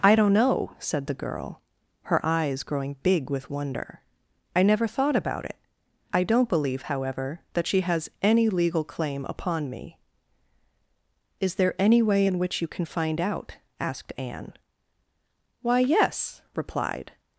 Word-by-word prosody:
"I 200 +2 +9
don't 210 -2 +5
know," 245 +5 +3
said 145 -4 -2
the 140 - -2
girl, - - -7 0.4
her - - +1
eyes 160 -4 0
growing 140 -1 -4
big 180 -8 +2
with 135 -1 -4
wonder. 145 -2 -6 0.5
"I 180 - +6
never 215 +3 +4
thought 270 +6 +1
about - - -1
it. - - -9 0.5
I 180 - +3
don't 235 +4 +3
believe, 140 - 0
however, 135 +2 -4
that 170 -1 0
she 190 - +3
has 170 -3 0
any 225 +2 +5
legal 170 -4 +1
claim 145 -3 -4
upon 160 -4 -3
me." 125 - -11 1.4
"Is 190 -2 0
there 185 -1 +2
any 225 +5 +6
way 200 -3 +4
in 190 -2 +2
which 180 -1 -1
you 165 - -1
can 170 +2 -4
find 160 -1 -2
out?" 200 +4 -3 0.2
asked - - -5
Anne. - - -8 1.1
"Why, 245 0 +3
yes," 260 +6 +2
replied - - -4
175 Hz, 150 wpm, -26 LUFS, 145-205 Hz, 1.4 s, I